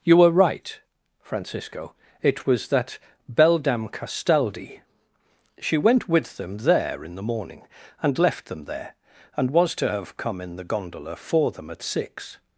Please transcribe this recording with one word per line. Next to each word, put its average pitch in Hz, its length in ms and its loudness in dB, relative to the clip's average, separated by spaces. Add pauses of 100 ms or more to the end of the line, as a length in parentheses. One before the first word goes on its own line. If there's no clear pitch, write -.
You 170 140 6
were 175 140 8
right, 170 500 0 (400)
Francisco, 90 720 -8 (300)
it 139 240 0
was 127 220 0
that - 280 -2 (340)
beldam 143 560 4
Castaldi. - 920 -2 (800)
She - 180 -2
went 214 320 2
with 165 280 0
them 95 200 -8
there 101 460 0
in 85 100 -10
the 98 160 -6
morning, 107 380 -6 (340)
and 139 160 0
left - 300 0
them 78 180 -10
there, 71 300 -10 (420)
and 131 140 0
was 165 240 2
to 135 120 -2
have 101 320 -4
come 101 220 -6
in 90 160 -10
the 90 80 -10
gondola 85 540 -6
for 151 340 0
them 78 180 -14
at 82 140 -12
six. - 560 -10 (200)